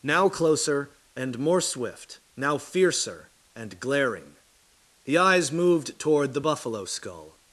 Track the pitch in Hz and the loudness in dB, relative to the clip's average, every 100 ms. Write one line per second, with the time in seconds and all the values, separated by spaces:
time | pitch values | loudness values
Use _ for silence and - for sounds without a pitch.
0 | 139 165 190 - 165 151 - 143 139 _ | 2 4 4 4 2 2 2 -2 -4 _
1 | _ - 131 120 147 180 - 131 113 - | _ -8 -6 -2 2 2 0 -4 -8 -8
2 | - - _ - 139 143 - 185 185 - | -20 -20 _ -4 -2 -2 -2 2 2 2
3 | - 85 - _ _ 117 110 92 120 139 | -4 -8 -20 _ _ -16 -14 -8 -2 0
4 | 135 95 71 - _ _ _ _ _ _ | 0 -2 -12 -20 _ _ _ _ _ _
5 | - 160 190 180 147 160 175 170 131 - | -2 2 4 4 2 0 2 2 0 -6
6 | 151 147 139 135 151 143 123 110 95 - | 0 2 2 -2 -2 -2 -4 -8 -8 -10
7 | 104 85 78 _ _ | -12 -14 -20 _ _